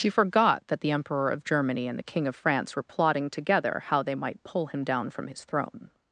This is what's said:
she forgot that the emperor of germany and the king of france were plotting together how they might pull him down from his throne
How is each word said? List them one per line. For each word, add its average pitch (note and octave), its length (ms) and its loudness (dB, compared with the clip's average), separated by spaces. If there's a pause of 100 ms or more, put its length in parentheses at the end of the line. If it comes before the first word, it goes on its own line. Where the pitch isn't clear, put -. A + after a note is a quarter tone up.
she G#3+ 80 2
forgot G3+ 600 4
that D3 120 0
the D3 120 0
emperor C#3+ 380 0
of C#3+ 140 -4
germany C3 420 0
and B2 140 -4
the - 40 -8
king D3+ 260 -2
of B2+ 80 -4
france - 400 0
were C#3 80 -4
plotting C#3+ 460 0
together D3+ 560 0
how C#3 180 2
they C#3 100 -2
might C3+ 300 -6
pull E3 240 -4
him C#3 160 -6
down B2+ 260 -2
from - 160 -8
his - 180 -14
throne - 460 -6 (220)